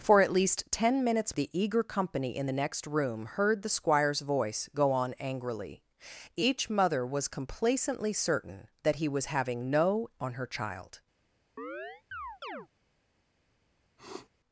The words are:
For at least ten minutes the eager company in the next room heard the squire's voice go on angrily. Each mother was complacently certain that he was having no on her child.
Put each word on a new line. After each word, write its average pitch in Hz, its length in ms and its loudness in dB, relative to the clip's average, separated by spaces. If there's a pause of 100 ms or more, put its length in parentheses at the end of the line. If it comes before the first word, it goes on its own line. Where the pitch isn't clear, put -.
For 208 180 10
at 190 120 6
least 190 400 2
ten 254 320 2
minutes 226 320 0
the - 220 -2
eager 214 300 0
company 143 520 -2
in 139 120 -2
the 135 140 -2
next - 280 -4
room 131 380 -2
heard 202 380 0
the 220 120 -4
squire's 147 460 2
voice 135 520 -2
go 143 200 4
on 127 220 0
angrily. 123 680 -6 (540)
Each 254 340 0
mother 170 340 2
was 139 220 -2
complacently 220 840 -2
certain 98 560 -2 (160)
that 151 100 4
he 151 140 -2
was 139 280 -2
having 123 320 -2
no 185 380 2 (140)
on 127 140 -6
her 127 100 -6
child. 101 560 -8 (3500)